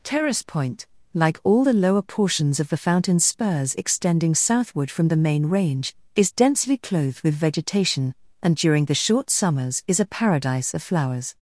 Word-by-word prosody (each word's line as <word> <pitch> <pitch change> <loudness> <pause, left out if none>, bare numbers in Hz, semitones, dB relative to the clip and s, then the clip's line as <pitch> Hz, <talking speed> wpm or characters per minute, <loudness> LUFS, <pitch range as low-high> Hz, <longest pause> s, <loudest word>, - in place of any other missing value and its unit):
Terrace 290 -4 -1
point, 135 -7 -6 0.3
like 160 -3 +1
all 225 +6 +4
the 270 0 +3
lower 200 -2 +3
portions 160 -8 0
of 155 - -2
the 165 - -2
fountain 175 +3 +1
spurs 165 - +1
extending 165 -3 0
southward 220 - +1
from 165 -2 0
the 165 - +1
main 150 -1 +1
range, 155 -8 -1 0.2
is 205 -3 +3
densely 270 +1 +2
clothed 150 - -4
with 155 -2 +1
vegetation, 155 -3 -1 0.3
and 170 -4 +2
during 150 -2 +2
the 145 0 -1
short 225 - +1
summers 135 -10 0
is 190 0 +2
a 210 - +2
paradise 140 - -1
of - - -6
flowers. 130 -8 -4
165 Hz, 165 wpm, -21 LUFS, 145-200 Hz, 0.3 s, all